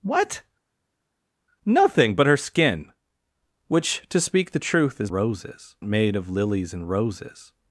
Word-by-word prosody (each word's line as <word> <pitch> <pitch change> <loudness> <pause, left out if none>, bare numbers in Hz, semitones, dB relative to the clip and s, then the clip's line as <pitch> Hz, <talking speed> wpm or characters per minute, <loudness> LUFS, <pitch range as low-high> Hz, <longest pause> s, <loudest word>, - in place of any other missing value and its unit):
"What? 380 - -1 1.2
Nothing 215 - +4
but 145 - +4
her 145 - +7
skin 140 - 0 0.8
which, 165 0 0
to 185 - +1
speak 185 +2 0
the 155 - -2
truth, 150 -3 0
is 105 -2 -5
roses 100 0 -5
made 105 0 0
of 90 -2 -5
lilies 95 -2 -3
and 85 -1 -10
roses." 100 0 -5
115 Hz, 130 wpm, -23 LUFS, -, 1.2 s, her